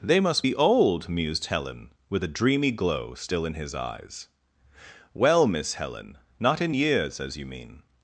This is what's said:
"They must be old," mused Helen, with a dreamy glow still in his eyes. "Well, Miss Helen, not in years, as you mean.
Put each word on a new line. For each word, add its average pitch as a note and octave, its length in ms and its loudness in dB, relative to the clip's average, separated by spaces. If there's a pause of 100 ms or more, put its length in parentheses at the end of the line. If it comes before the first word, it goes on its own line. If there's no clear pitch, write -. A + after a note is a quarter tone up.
"They C#3+ 180 4
must F3+ 260 2
be C3 120 2
old," D3 560 4
mused D#2+ 360 -2
Helen, C2 440 -6 (200)
with G2 140 -2
a F2 40 -4
dreamy C3+ 420 2
glow D2+ 460 -2
still E2 300 -4
in D#2+ 80 -4
his D2+ 200 -8
eyes. A#1+ 540 -10 (840)
"Well, D3+ 340 6
Miss D#2+ 260 -2
Helen, A1 440 -10 (220)
not C#3+ 220 2
in E3 140 0
years, C3 480 0
as C#2 160 -8
you C#2+ 80 -10
mean. B1+ 360 -16 (220)